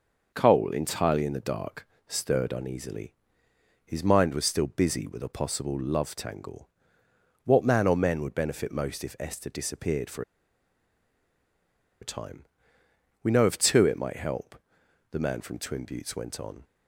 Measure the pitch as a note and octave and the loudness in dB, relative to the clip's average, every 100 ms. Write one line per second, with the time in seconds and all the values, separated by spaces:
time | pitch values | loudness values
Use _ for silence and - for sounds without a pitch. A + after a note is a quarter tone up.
0 | _ _ _ - B2 D#2+ G1+ B1 D#2 - | _ _ _ 4 6 6 4 -2 -4 0
1 | E2+ D2+ D2 C#2 - A1+ G1+ - - _ | 2 2 0 -4 -6 -6 -8 -12 -20 _
2 | _ - - C2 B1 B1 C2 B1+ C2 G#1+ | _ -8 0 0 0 -4 -6 -8 -10 -10
3 | G#1 _ _ _ _ _ _ _ _ D#2+ | -12 _ _ _ _ _ _ _ _ -2
4 | F#2+ G2 F2 C#2+ - - C#2+ - F2 B1+ | 6 6 6 2 0 0 0 2 2 2
5 | G1+ - C2 - D2 - C#2 C#2 C2 D#2 | -6 -10 -10 -6 -6 -4 -4 -4 -2 -2
6 | D2 - A1+ G1+ G1+ - - _ _ _ | -2 -8 -10 -12 -14 -16 -20 _ _ _
7 | _ _ _ _ - C3 B2 A#2 G2 F2+ | _ _ _ _ 4 4 6 4 4 4
8 | F#2 D#2+ C#2+ E2 D#2 - - D2 C#2+ - | 2 0 -4 -2 -4 -4 -6 -4 -6 -6
9 | C#2 - D#2 - C#2+ - - D2 F2+ D2 | -12 -10 -10 -10 -10 -8 -8 -6 -2 -2
10 | A#1+ - - _ _ _ _ _ _ _ | -4 -8 -12 _ _ _ _ _ _ _
11 | _ _ _ _ _ _ _ _ _ _ | _ _ _ _ _ _ _ _ _ _
12 | - - G#1 - _ _ _ _ _ _ | -10 -10 -10 -14 _ _ _ _ _ _
13 | _ _ A2+ A#2+ G#2+ - - B2+ E2+ G1+ | _ _ 2 6 4 4 4 6 6 4
14 | B1+ - D#2 B1+ - - _ _ _ _ | -6 -4 -4 -4 -8 -20 _ _ _ _
15 | _ D#2 D2+ B1 - A#1+ - C2+ B1 B1 | _ -4 -2 -4 -8 -10 -8 -8 -8 -10
16 | - - A#1+ - G#1+ G1+ - _ | -8 -10 -10 -10 -12 -12 -20 _